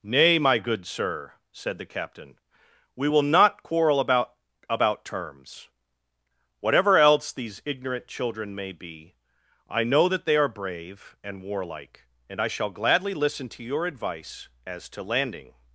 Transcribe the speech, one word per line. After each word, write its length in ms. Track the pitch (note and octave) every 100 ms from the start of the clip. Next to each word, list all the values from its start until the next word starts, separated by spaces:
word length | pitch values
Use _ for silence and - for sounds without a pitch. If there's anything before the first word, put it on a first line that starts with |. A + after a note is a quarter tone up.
"Nay, 360 | G2+ C3 E3+ E3
my 180 | C#3+ A#2+
good 300 | G2 G#2+ F2+
sir," 480 | - G2 D#2+ C#2+ _ _
said 260 | - A2 F2+
the 80 |
captain, 540 | F#2 G2 E2 - D2 _ _ _ _ _ _
"we 120 | - C#3+
will 160 | D3
not 440 | C#3+ E3 G3+ -
quarrel 340 | - E3 D#3+ C#3
about 380 | C3 B2+ - _ _ _ -
about 340 | A2+ A2+ G#2+
terms. 680 | - G2+ E2 C#2 C2 - - _ _ _ _ _ _ _ _ _
Whatever 380 | G#2 D3 F#3+ F#3
else 340 | D3+ D3+ -
these 320 | - A#2 -
ignorant 420 | - C3+ B2+ B2+ -
children' 480 | - B2 A2 G#2
may 200 | G2 G2
be, 420 | E2 F2 D#2+ E2 _ _ _ _ _ _
I 160 | A2+ A#2
know 240 | C#3+ F3
that 160 | F3+ -
they 100 | D3+
are 140 | C#3+
brave 640 | G#2 G2 F2 E2+ G2 - _
and 200 | G2+ G2
warlike, 640 | F#2+ G2+ F2+ D#2 C#2 - _ _ _
and 140 | G2
I 60 | A2+
shall 220 | - G#2
gladly 440 | F#2 A#2 F3 G3
listen 340 | F3 D3 - B2+
to 140 | -
your 220 | A#2 C#3+ F3
advice 640 | C3 G2+ E2 D#2 - - _ -
as 240 | F2+ -
to 140 | -
landing." 520 | F#2+ B2 C3+ E2 C2 _ _